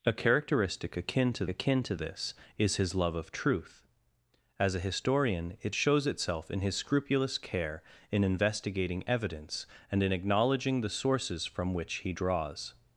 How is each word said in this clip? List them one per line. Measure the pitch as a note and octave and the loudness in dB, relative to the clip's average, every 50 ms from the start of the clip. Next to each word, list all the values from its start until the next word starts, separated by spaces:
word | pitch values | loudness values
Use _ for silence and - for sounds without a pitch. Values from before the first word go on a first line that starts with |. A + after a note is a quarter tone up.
| _ | _
A | B2 A2 | 2 0
characteristic | - - A#2+ A#2+ D3+ D3 - D#3 B2 G2+ F2+ - - - E2+ - | 4 4 4 4 4 4 2 2 2 2 0 -2 -6 -8 -6 -6
akin | F2 E2+ - - C3 B2+ B2+ A2+ | -6 -6 0 2 2 2 2 2
to | - G2 D#2+ | 0 -2 -4
akin | F2+ - - C#3 C3+ C3 A#2+ | -4 -2 0 2 2 2 0
to | - G2+ | -2 -4
this | D#2+ D#2+ D#2 - - - - - - - - _ - | -4 -4 -6 -6 -8 -10 -10 -10 -12 -20 -20 _ 0
is | A2 G2 - | 0 2 4
his | - G2 F2 F2 | 2 0 2 2
love | F#2 F2 E2+ D#2+ | 2 2 2 0
of | E2 D#2+ - | -2 -6 -6
truth. | - - - D3 A#2+ E2+ - - - - _ _ _ _ _ _ _ _ _ _ _ _ _ _ _ - | -10 -2 0 0 0 0 -2 -10 -20 -20 _ _ _ _ _ _ _ _ _ _ _ _ _ _ _ 0
As | G2 G2 F#2 | 0 0 0
a | G2+ | 0
historian, | F2 G2 F2+ - - C3 C3 C#3+ C#3+ A#2+ F#2+ E2+ E2+ E2+ F#2 - | -2 -2 -4 0 0 0 2 2 2 2 0 0 -2 -6 -8 -6
it | - G#2+ - | -6 -4 -4
shows | - - D3 C#3+ D3 C3+ | 0 2 4 2 4 2
itself | C#3+ - - - - F2 D#2+ - - | 0 -2 -2 -2 -2 -4 -4 -4 -4
in | - G2 | -4 0
his | F#2+ G2 F#2 | 0 0 -2
scrupulous | - - - C#3+ C#3+ C#3 - C#3 C3+ C3 C3 - | -2 -2 2 0 0 2 2 0 0 0 -2 -4
care | - - - - F#2 E2 D2+ D#2 F2 _ - - - - _ | -8 -6 -4 -2 -2 -2 -2 -6 -10 _ -20 -20 -20 -8 _
in | - G#2 G2+ | 2 2 4
investigating | F#2+ F#2+ F#2 G#2 G#2+ G#2+ - - G#2+ F#2+ F#2+ F#2 F2 F2 F#2 - | 4 4 2 2 2 0 0 -6 -4 -2 -2 -2 -2 -2 -4 -2
evidence | - B2 A#2+ A2+ G2 - D2+ D#2 - - - - - - - - _ | -2 -2 0 -2 -4 -6 -8 -10 -10 -10 -10 -10 -14 -20 -20 -8 _
and | G2+ G2 | 0 2
in | G2 F#2+ F#2+ | 2 2 2
acknowledging | F2+ F#2 G2+ G2+ G#2 A#2 C3 C3+ C3 B2 C3+ C3 B2+ | 0 2 2 4 4 4 4 2 0 0 -2 0 0
the | A2 | -2
sources | G2+ - - - C3+ C3 B2+ - - F2+ D#2+ - | -2 -4 -2 0 0 0 0 0 -4 -6 -6 -6
from | - - - F2+ F#2 F2+ | -6 -4 -2 -2 0 0
which | F2 D#2+ - - | -2 -2 -4 -8
he | - - F#2 F2 | -6 -4 -6 -4
draws. | - F#2 F2+ F#2 E2+ D#2 D2 D2 - - - - - _ _ _ | -2 0 0 0 0 -2 -4 -8 -10 -12 -14 -16 -20 _ _ _